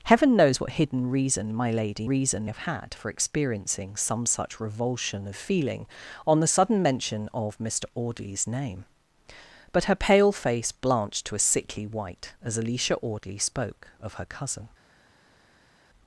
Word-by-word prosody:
Heaven 240 +3 +7
knows 135 -10 +7
what 130 - -5
hidden 130 -3 0
reason 130 -5 +1
my 120 +1 -1
lady 110 -1 -3
reason 130 -6 0
have 105 - -8
had - - -6
for - - -6
experiencing 105 -7 -2
some 115 +2 0
such 115 - 0
revulsion 110 -2 -4
of 100 - -10
feeling 130 - -2 0.4
on 155 0 +6
the 160 - +3
sudden 190 +4 +5
mention 115 -7 0
of 105 -1 -5
Mister 115 0 -3
Audley's 110 -5 -4
name, 115 -5 -6 0.9
but 180 -1 +3
her 195 -3 +3
pale 200 0 +7
face 120 - -1
blanched 125 -6 -1
to - - -7
a - - -2
sickly 105 +1 +3
white 105 -4 -10
as 115 -2 -3
Alicia 120 +2 0
Audley 100 -3 -7
spoke - - -3
of - - -12
her - - -10
cousin. 115 -5 -7
120 Hz, 155 wpm, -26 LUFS, 105-135 Hz, 0.9 s, Heaven